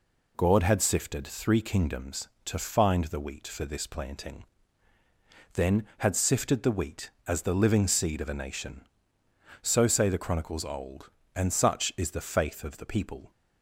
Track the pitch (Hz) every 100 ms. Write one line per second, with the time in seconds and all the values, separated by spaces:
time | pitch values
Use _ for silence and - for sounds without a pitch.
0 | _ _ _ - 87 101 87 104 - 87
1 | - 73 73 - - 113 - 101 78 67
2 | 65 - - _ - 90 - - 104 90
3 | 78 78 71 69 - - 73 73 - -
4 | 67 71 - - - _ _ _ _ _
5 | _ _ _ - - - 87 101 110 -
6 | 110 - - 131 - 131 131 98 73 -
7 | - _ - 85 101 90 110 107 98 -
8 | 85 73 76 71 67 - - 65 _ _
9 | _ _ _ _ _ - - 120 117 -
10 | 101 92 - 85 80 78 73 69 67 67
11 | - _ _ - 92 - 117 - - -
12 | 87 82 - - 78 - 78 - - 107
13 | - 67 - _ _ _